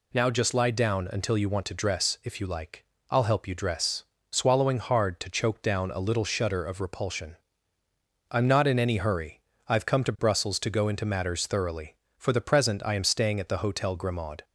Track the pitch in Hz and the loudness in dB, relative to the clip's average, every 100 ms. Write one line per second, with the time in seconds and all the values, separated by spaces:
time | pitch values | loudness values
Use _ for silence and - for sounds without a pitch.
0 | _ 127 123 120 113 123 120 113 113 98 | _ 0 2 2 0 2 2 2 2 2
1 | 92 98 - 110 101 101 - 92 104 90 | -2 -4 0 0 2 -2 -4 -2 0 0
2 | - - 120 - 95 85 82 - _ _ | -2 -4 -8 -8 -6 -6 -8 -16 _ _
3 | _ 131 110 104 - 90 95 82 - - | _ 0 2 0 0 -4 -4 -2 -4 -4
4 | _ _ _ - 135 131 135 127 - 120 | _ _ _ 0 4 4 4 0 2 2
5 | 98 87 - - 113 - 110 98 92 - | 2 -2 -6 0 0 0 -2 0 -2 -2
6 | 95 113 101 - 110 95 82 92 92 - | 0 0 0 -2 0 -2 -4 -6 -8 -4
7 | 98 - 82 82 _ _ _ _ _ _ | -6 -6 -10 -16 _ _ _ _ _ _
8 | _ _ _ 120 123 135 143 123 120 107 | _ _ _ 0 4 6 6 4 2 2
9 | 104 90 78 - _ _ - 113 - 135 | 2 0 -4 -12 _ _ 0 0 2 0
10 | 127 107 113 98 107 92 113 104 104 101 | 0 2 2 2 -2 -2 -2 0 0 0
11 | 107 98 90 87 - 104 90 82 78 _ | -2 0 -2 -4 -2 -2 -2 -4 -12 _
12 | _ _ - 120 - 147 117 101 110 104 | _ _ 0 0 4 4 4 -2 -2 -2
13 | 95 - 110 104 92 95 107 95 98 90 | 0 0 0 0 -2 -2 -2 -2 -4 -2
14 | 92 90 78 76 - | -4 -4 -8 -12 -16